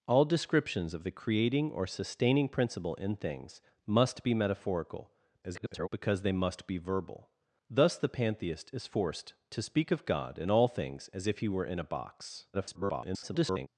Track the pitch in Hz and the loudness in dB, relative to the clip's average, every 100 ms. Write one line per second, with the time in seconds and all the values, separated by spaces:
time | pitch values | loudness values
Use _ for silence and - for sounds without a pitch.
0 | - 123 151 165 - 156 - - 85 82 | 6 4 6 2 4 2 2 -2 -2 -4
1 | 90 - - 107 117 139 151 - 92 - | -6 -4 0 2 4 2 -2 -2 -4 -4
2 | 95 - 123 139 135 - 120 - 85 - | -8 2 4 4 2 0 0 -2 -6 -4
3 | 98 104 85 67 65 - _ _ - 107 | -4 -2 -4 -6 -10 -18 _ _ 2 4
4 | 131 - 123 113 101 98 - 87 78 - | 4 2 0 2 2 0 0 -2 -2 -10
5 | - _ _ _ 95 90 - - - 104 | -12 _ _ _ -12 -10 -10 -6 -6 -2
6 | - 98 98 95 92 - - 92 85 95 | 0 0 0 0 0 -2 -6 -6 -2 -2
7 | 82 - - _ _ _ _ 120 170 - | -2 -14 -18 _ _ _ _ 4 4 4
8 | 143 - 113 107 87 78 - - - 113 | -4 0 0 0 -4 -6 -8 -10 -4 -2
9 | 87 - - _ _ - - 151 160 165 | -2 -4 -14 _ _ -8 0 0 0 -2
10 | - 78 64 - 87 107 123 - 69 69 | 0 -2 -2 -4 4 6 6 2 -6 -8
11 | - 95 101 - 110 95 90 87 78 71 | -10 -4 -2 -2 -2 -2 -2 -4 -2 -4
12 | 53 - - - - 98 - 85 98 71 | -6 -14 -16 -16 -6 -6 -6 -4 -2 -2
13 | 60 95 - 104 160 95 - | -4 -6 -2 0 2 0 -2